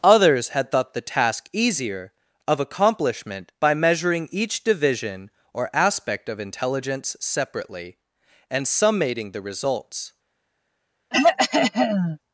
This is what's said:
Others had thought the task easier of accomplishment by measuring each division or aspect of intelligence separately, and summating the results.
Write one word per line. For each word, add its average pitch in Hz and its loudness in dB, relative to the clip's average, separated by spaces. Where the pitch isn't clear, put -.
Others 175 6
had 135 -4
thought 131 0
the 120 -4
task - -2
easier 135 -2
of 147 0
accomplishment 135 -2
by 151 2
measuring 165 0
each 214 -4
division 120 -2
or 123 -4
aspect 156 0
of 107 -6
intelligence 131 -6
separately, 90 -6
and 135 -4
summating 131 0
the 101 -8
results. 104 -6